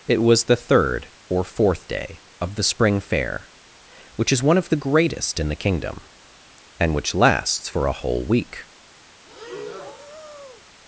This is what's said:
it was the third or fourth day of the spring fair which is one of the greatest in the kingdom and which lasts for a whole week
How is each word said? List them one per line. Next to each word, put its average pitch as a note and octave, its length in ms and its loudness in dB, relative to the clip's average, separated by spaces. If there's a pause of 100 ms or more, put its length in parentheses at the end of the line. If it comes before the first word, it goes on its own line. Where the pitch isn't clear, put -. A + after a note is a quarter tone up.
it A2 140 2
was A#2 240 4
the B2 100 4
third D2 540 0 (200)
or F2+ 140 0
fourth F#2+ 440 0
day A1 340 -8 (180)
of F#2+ 160 -4
the G#2+ 80 -2
spring G#2 360 2
fair B1 520 -4 (640)
which - 180 0
is B2+ 80 0
one D3+ 160 4
of F3+ 120 -2
the E3 60 2
greatest D3 640 0
in D2+ 100 0
the D2+ 60 -2
kingdom E2+ 460 -2 (800)
and E2 160 2
which - 180 -4
lasts F2+ 560 0
for - 180 -2
a C#2 60 0
whole B1 340 -4
week G2+ 400 -2 (2250)